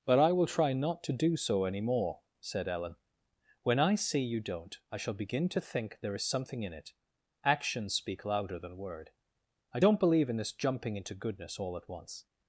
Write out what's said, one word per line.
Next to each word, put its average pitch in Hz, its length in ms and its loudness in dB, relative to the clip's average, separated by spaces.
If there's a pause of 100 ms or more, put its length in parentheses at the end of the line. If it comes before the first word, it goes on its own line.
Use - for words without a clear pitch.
"But 127 140 6
I 160 120 8
will 180 160 4
try 147 260 2
not 147 300 0
to 143 100 0
do 160 240 4
so 98 280 2
any 95 160 -2
more," 110 400 0 (180)
said 92 280 -4
Ellen. 87 280 -4 (680)
"When 120 140 4
I 175 180 4
see - 260 0
you 117 180 0
don't, 90 400 -6 (120)
I 110 60 -6
shall 110 160 -4
begin 110 360 -2
to 185 120 -2
think - 400 -6
there 101 140 -4
is 95 100 -4
something 131 380 -4
in 90 100 -6
it. 76 200 -16 (500)
Actions 131 500 0
speak - 320 -6
louder 104 340 -2
than 90 180 -12
word. 87 340 -10 (640)
I 127 60 -4
don't 196 220 6
believe 165 300 4
in 113 80 -2
this 107 140 -4
jumping 123 440 -2
into 98 180 -8
goodness 98 460 -8
all 90 160 -4
at - 140 -10
once." - 360 -12 (220)